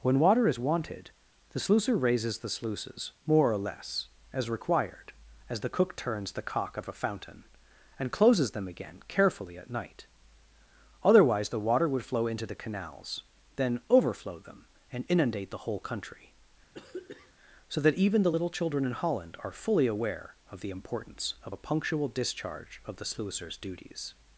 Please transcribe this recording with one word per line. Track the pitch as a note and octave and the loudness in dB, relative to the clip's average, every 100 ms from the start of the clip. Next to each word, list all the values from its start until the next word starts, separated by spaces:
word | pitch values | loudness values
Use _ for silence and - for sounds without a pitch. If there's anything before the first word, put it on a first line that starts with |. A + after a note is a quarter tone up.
When | B2+ C3+ | 2 4
water | E3 A3+ A3 | 6 6 2
is | A#2 | 0
wanted, | B2+ E3 D#3 - - _ _ _ _ | 0 0 -2 -10 -12 _ _ _ _
the | B2+ | -6
sluicer | - G#3+ G#3+ | 4 4 4
raises | G#3 B2+ A#2+ A2+ G#2+ | 2 4 2 0 -4
the | G#2+ | -8
sluices | - A2+ G#2 - - - _ - | -6 -4 -6 -8 -12 -14 _ 2
more | D#3 C3 | 4 6
or | G#2 | 2
less, | G2+ - - - - - - | -2 -8 -10 -10 -10 -18 -8
as | C#3 A#2 | -6 -4
required, | A2+ - E3 G2 - - - - - - | -4 0 0 0 -8 -20 -20 -20 -20 -8
as | A#2 | -6
the | B2 | -4
cook | - F#3 | 0 0
turns | - - G#2+ G2 | 0 -4 -4 -4
the | - | -6
cock | - A#2 G2+ | -4 -2 -2
of | - - | -6 -8
a | |
fountain, | - A#2 G2+ - - - - _ - _ - | -6 -6 -6 -12 -18 -20 -20 _ -20 _ -8
and | C3 | -6
closes | - A3 G3+ A#2+ | 4 6 6 2
them | A2 F#2+ | -2 -6
again | F2 E2 E2 - | -8 -14 -14 -6
carefully | - G3 - F#2 F2 | 2 2 2 -10 -10
at | G#2 | -6
night; | A#2+ F#2 - - _ - - - _ _ - - - | -6 -6 -16 -20 _ -20 -20 -20 _ _ -20 -20 2
otherwise | - A3 C#3 G#2 G#2 | 8 10 8 4 0
the | A2+ | -2
water | G#2+ B2 E3 | 2 2 4
would | C3 | 0
flow | - B2 | 0 0
into | A#2 A2 G#2+ | 0 -2 -6
the | G2+ | -8
canals, | A2 G2+ E2 A#1+ - - - _ _ - | -6 -8 -8 -12 -10 -12 -12 _ _ -2
then | B2+ A#2+ _ | 0 0 _
overflow | B3+ D3 G2 - E2+ | 6 6 -2 -8 -10
them, | - - - _ _ | -16 -20 -20 _ _
and | B2 - | -10 0
inundate | F3 C3 G#2+ G2 | 2 2 -2 -6
the | - - | -8 -6
whole | G2+ | -6
country; | - A2 - - - _ _ _ _ - - F#4 - - - _ - - _ | -6 -8 -8 -18 -20 _ _ _ _ -20 -14 -14 -14 -20 -20 _ -20 -20 _
so | - | 2
that | D3 | 2
even | C#3+ G3 G#3+ | 4 2 4
the | F3+ | 2
little | D#3+ F3 | 2 -2
children | - E3 C#3+ C3 | -2 -2 0 -2
in | |
Holland | A#2+ E3+ A#2+ E2 - | -2 -2 -4 -6 -10
are | G2 | -10
fully | - - G3+ B2 | -8 0 2 2
aware | G#2+ A2+ E2 - - _ | 2 -2 -4 -12 -20 _
of | G2 | -12
the | G2+ | -10
importance | F#2 - A2+ - - - - | -10 -8 -8 -8 -10 -10 -10
of | - | -14
a | - | -14
punctual | - D#3 - D#3 C#3+ | -4 -4 -2 -4 -4
discharge | A#2+ A#2+ - F#2 D#2+ - - | -4 -6 -6 -10 -10 -14 -16
of | - G2 | -14 -10
the | |
sluicer's | - - G2+ - E2+ - | -10 -8 -8 -8 -10 -12
duties. | G2 F2+ - - - - _ | -12 -12 -14 -14 -14 -16 _